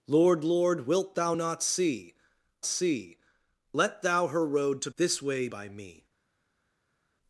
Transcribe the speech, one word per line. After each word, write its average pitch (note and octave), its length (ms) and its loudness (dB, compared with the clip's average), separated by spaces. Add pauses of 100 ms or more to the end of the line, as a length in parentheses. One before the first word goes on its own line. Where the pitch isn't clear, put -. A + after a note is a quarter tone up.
Lord, E3 360 4
Lord, E3+ 440 0
wilt F#3+ 280 0
Thou E3+ 180 0
not E3 300 -2
see B2 520 -2 (500)
see? A#2+ 520 -4 (560)
Let F3 300 0
Thou F3 260 2
her D#3+ 180 2
road C#3 360 0
to C#3 140 -8
This E3+ 240 0
way C3+ 280 -2
by G#2 180 -10
me." G2 380 -16 (1300)